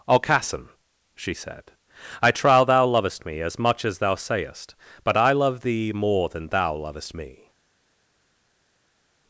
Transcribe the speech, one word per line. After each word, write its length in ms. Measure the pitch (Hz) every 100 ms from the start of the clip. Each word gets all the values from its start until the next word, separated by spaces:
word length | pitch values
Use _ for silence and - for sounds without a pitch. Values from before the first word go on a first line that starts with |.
| -
"Aucassin," 600 | 127 - 143 - 67 62 _ _ _ _
she 180 | - -
said, 380 | 85 - - - _ _ - - -
"I 100 | 117
trow 340 | - 147 131
thou 200 | 131 131
lovest 400 | 127 120 98 -
me 160 | 85 78
as 180 | 85 -
much 260 | 117 117
as 140 | 113 90
thou 160 | 98
sayest, 600 | 95 - 110 82 - - _ - -
but 140 | - 107
I 140 | 123
love 300 | 139 139 127
thee 300 | 127 113 110
more 360 | 104 104 98 85
than 180 | 85 80
thou 280 | 95 85
lovest 420 | 78 76 76 -
me." 300 | 82 71 65 _ _ _ _ _ _ _ _ _ _ _ _ _ _ _ _ _ _